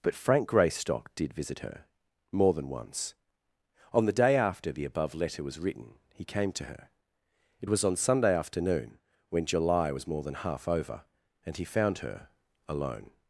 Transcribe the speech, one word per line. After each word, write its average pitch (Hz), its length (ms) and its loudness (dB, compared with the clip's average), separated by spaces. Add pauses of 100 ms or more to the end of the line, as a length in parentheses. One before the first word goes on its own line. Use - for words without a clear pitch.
But - 140 0
Frank 135 340 2
Greystock 82 640 2
did 73 200 -4
visit - 260 -8
her, - 260 -12 (460)
more 95 220 6
than 71 160 -4
once. - 460 -8 (760)
On 113 120 6
the 104 80 4
day 123 240 6
after 98 340 0
the 71 140 -6
above 78 300 -2
letter 80 280 -4
was 69 160 -8
written 67 360 -6 (180)
he 87 120 -14
came 101 280 -2
to - 120 -8
her. - 240 -14 (720)
It 98 100 -4
was 104 160 2
on 92 120 4
Sunday 123 380 4
afternoon, 82 640 -2 (300)
when 85 160 0
July 82 480 2
was 67 160 -8
more 78 140 -4
than 69 120 -6
half 73 320 -6
over, 82 360 -2 (420)
and 82 120 -8
he 92 80 -6
found 104 340 0
her 50 300 -10 (400)
alone. 67 420 -6 (200)